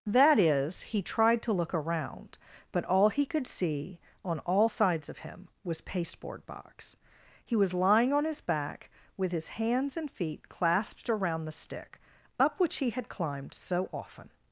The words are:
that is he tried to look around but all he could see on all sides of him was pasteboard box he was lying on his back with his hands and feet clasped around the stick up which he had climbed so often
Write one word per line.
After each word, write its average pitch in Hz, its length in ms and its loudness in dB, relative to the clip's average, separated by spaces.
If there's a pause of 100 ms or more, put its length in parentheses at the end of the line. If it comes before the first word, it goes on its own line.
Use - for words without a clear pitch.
that 254 340 6
is 156 420 2
he 214 200 -2
tried 226 420 2
to 233 100 0
look 175 200 0
around 156 640 -4 (340)
but 175 140 -2
all 190 240 4
he 285 160 0
could 285 200 -2
see 156 540 -4 (260)
on 165 140 -2
all 196 280 2
sides 180 440 0
of - 100 -12
him 156 300 -14 (140)
was 170 180 -4
pasteboard - 640 -6
box - 500 -14 (500)
he 233 100 -2
was 190 180 2
lying 214 400 4
on 294 120 2
his 311 160 -6
back 151 480 -4 (280)
with 185 140 0
his 165 180 -4
hands 247 480 -2
and 320 120 -4
feet - 380 -6
clasped 185 600 -2
around 170 360 0
the 156 60 -6
stick - 480 -12 (400)
up 294 200 4
which - 180 2
he 254 140 0
had - 180 -6
climbed 143 440 -6
so 185 400 -2
often - 380 -10 (220)